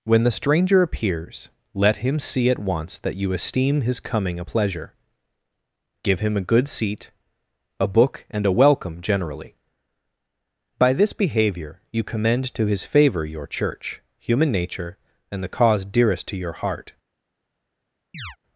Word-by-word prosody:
When 115 0 +4
the 120 - +3
stranger 180 - +3
appears, 95 - -3 0.3
let 100 +2 +3
him 130 +8 -1
see 130 -3 +2
at 125 - +2
once 95 -3 -4
that - - -5
you 95 -1 -2
esteem 135 +9 0
his 125 0 -1
coming 95 -7 -3
a 85 - -7
pleasure. 95 -4 -3 1.1
Give 95 -3 +1
him 105 0 -1
a 95 -2 -2
good 120 +6 +3
seat, 105 -6 -3 0.7
a 95 - +2
book 115 +6 +3
and 105 -3 -2
a 95 - +3
welcome 115 - +4
generally. 85 -5 -4 1.2
By 125 0 +5
this 205 +10 +2
behavior 100 - -1
you 115 -1 -2
commend 115 +4 -1
to 110 - 0
his 100 -2 0
favor 140 - +3
your 75 -2 -9
church, - - -5 0.2
human 135 +5 +1
nature 90 -1 -4 0.3
and 100 -1 -5
the 95 - -5
cause 110 -2 +2
dearest 100 -2 +1
to 100 - -5
your 90 -3 -5
heart. - - -6
105 Hz, 150 wpm, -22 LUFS, 95-125 Hz, 1.2 s, By